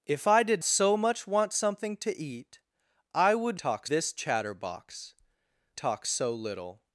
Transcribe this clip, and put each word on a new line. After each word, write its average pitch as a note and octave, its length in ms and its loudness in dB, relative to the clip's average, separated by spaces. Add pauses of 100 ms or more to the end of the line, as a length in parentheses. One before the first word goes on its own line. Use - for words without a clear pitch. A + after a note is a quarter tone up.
If C#3+ 220 0
I A3 160 8
did G#3+ 200 0
so G3+ 340 4
much A3+ 280 0
want G#3 280 0
something G#3 440 -2
to - 200 -4
eat, C3 420 -10 (540)
I G3 220 4
would A3+ 240 -2
talks C3 360 -4
this D#3 240 0
chatterbox, G#2 1000 -6 (580)
talks - 360 -4
so A#2+ 240 -2
little. G2+ 500 -8 (120)